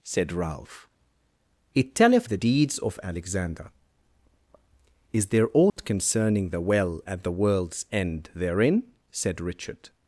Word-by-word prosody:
Said - - -2
Ralph: 85 -5 -8 0.9
"It 130 0 +1
telleth 235 - +6
the - - -2
deeds 140 +5 +2
of - - -5
Alexander." 90 -2 -6 1.4
"Is 110 -3 +1
there 115 +2 +3
aught 180 +7 +4
concerning 105 -1 +1
the 85 -1 -5
Well 90 -3 0
at 95 -1 -8
the 90 - -3
World's 90 -2 -1
End 90 -5 -3
therein?" 105 - +2 0.3
said 95 -2 -3
Richard. 90 +1 -10
95 Hz, 125 wpm, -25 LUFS, 90-115 Hz, 1.4 s, telleth